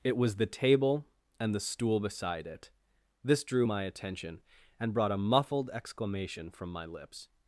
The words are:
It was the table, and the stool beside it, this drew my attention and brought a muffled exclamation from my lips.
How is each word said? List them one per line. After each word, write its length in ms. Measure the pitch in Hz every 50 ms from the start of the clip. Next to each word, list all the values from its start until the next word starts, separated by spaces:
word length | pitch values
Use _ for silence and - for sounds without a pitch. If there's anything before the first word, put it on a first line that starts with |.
| _
It 140 | 131 120
was 180 | 120 123 117 101
the 100 | 98 -
table, 600 | - - - - 131 139 135 135 135 143 151 147 _ _ _ _ _ _ _
and 140 | 113 110 104
the 60 | 101
stool 400 | - - - - 120 113 110 107
beside 480 | 101 101 - - 98 87 85 82 80
it, 220 | 82 78 - - - _ _ _ _ _ _ _ _ _ _ -
this 200 | 127 147 143 -
drew 240 | - 131 123 120
my 180 | 110 104 101
attention 580 | 98 95 - - - 95 95 - - 82 82 - _ _ - - - _ _ _
and 140 | 117 113
brought 180 | 104 117 107 101
a 60 | 101
muffled 540 | 98 101 104 120 139 143 - 143 139 135 123
exclamation 760 | - 117 - - - - 117 101 98 98 95 90 - - 82 82
from 200 | - - 95 87
my 140 | 87 85 82
lips. 440 | 82 82 78 71 - - - - _ _ _ _